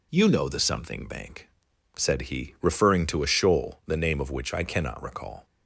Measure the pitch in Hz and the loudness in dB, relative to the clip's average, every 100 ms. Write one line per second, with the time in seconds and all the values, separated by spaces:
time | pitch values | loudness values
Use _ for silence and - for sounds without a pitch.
0 | _ 165 214 98 67 69 - 57 - - | _ 4 6 4 2 -2 -2 -2 -6 -12
1 | - - - - - _ _ _ _ - | -10 -12 -12 -18 -20 _ _ _ _ -4
2 | - 69 69 65 64 _ 87 - 104 92 | -2 -2 -4 -8 -8 _ -2 4 4 6
3 | 82 85 71 - 98 80 60 - - 80 | 2 -2 0 4 4 4 0 -12 -4 -2
4 | 82 71 69 67 - 85 82 - 69 - | 0 -2 -2 -6 -6 -6 -2 -2 -4 -6
5 | - - - - _ _ | -12 -10 -12 -14 _ _